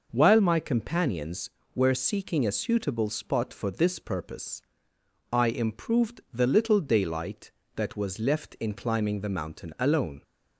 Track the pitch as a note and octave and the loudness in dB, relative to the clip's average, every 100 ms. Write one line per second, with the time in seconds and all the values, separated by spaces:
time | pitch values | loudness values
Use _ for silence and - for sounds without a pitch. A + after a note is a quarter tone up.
0 | _ A#2 D#3+ A3 F#3+ E3 - B2 - E3+ | _ 4 6 6 4 2 0 -2 0 -2
1 | E3 F2 D#2 F2 - _ _ - C3 C3 | 0 -2 -4 -6 -10 _ _ 0 2 2
2 | - G3+ - D#3+ A2+ - - A#3 - A#2 | 0 -2 -2 0 2 0 0 0 0 -2
3 | G#2+ - - C3 - - G2+ F#2+ F3+ - | -2 -2 -2 -2 -2 -4 -4 2 0 0
4 | - F#2+ - - - - _ _ _ _ | -4 -4 -4 -10 -8 -10 _ _ _ _
5 | _ _ _ A#2+ A#2+ A#2+ A2+ - - A#3 | _ _ _ 2 2 2 -2 -2 0 0
6 | A3+ - _ A#2 B2 E3+ A#3 G#3 C#3+ A2 | 0 -4 _ 0 4 4 4 0 4 2
7 | F2 D#2+ E2+ G#2+ - _ _ - G#2 - | 2 -2 -6 -10 -18 _ _ -6 -4 -2
8 | G2+ F2+ A#2 D#3 - - A2 G2+ A#2 A2+ | -4 -2 -2 -2 -4 -6 -6 -4 -2 0
9 | G#2+ G#2 G2+ F#2 D#2 D#2 D#2+ - C3 D#3 | 0 -2 -2 -4 -4 -8 -12 -2 0 0
10 | F2 C#2 _ _ _ | -2 -8 _ _ _